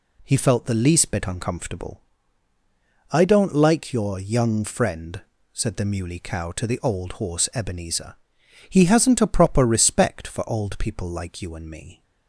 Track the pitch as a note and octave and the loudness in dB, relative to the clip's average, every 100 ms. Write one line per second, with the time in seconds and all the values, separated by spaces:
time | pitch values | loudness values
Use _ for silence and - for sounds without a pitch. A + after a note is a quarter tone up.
0 | _ _ - C3+ - A#2+ - A2+ C3 D#3+ | _ _ -2 2 4 2 0 2 4 4
1 | - G#2+ - F2+ - F2 - E2+ - - | 2 -2 -4 -6 -6 -8 -8 -10 -10 -14
2 | _ _ _ _ _ _ _ _ _ _ | _ _ _ _ _ _ _ _ _ _
3 | _ D#3 F3+ G#3 G3 D3 D3+ D#3+ - A#2+ | _ 2 4 4 4 4 4 2 -2 -4
4 | G2+ F#2 G2 A#2 A#2 G#2+ G#2 - A2+ D#2+ | -4 -6 -2 0 2 0 -2 -2 -4 -4
5 | E2 F#2+ _ _ _ - A2+ F#2+ G2+ G2 | -12 -14 _ _ _ -6 -6 -4 -4 -4
6 | F2+ F2 - F#2 E2+ - A2 B2+ C#3 F#2+ | -6 -10 -8 -6 -6 -6 -4 -2 -2 -4
7 | F#2 - G2 E2+ - B2+ F#2+ F2 E2+ - | -8 -8 -8 -4 -4 -4 -6 -8 -6 -8
8 | - - _ _ _ - - F#3+ F3 A#3 | -8 -20 _ _ _ -20 0 4 6 6
9 | C4 A#3+ G#3 - E3+ - B2 A2+ - - | 4 4 4 4 4 6 4 4 2 2
10 | - - - - - A2+ G2+ - A2 - | 0 -2 -12 -8 -4 -4 -4 -2 -4 -4
11 | F2+ F2 F2 - F2+ D#2+ D#2+ D#2 - - | -8 -8 -10 -10 -12 -10 -14 -16 -18 -20
12 | _ _ | _ _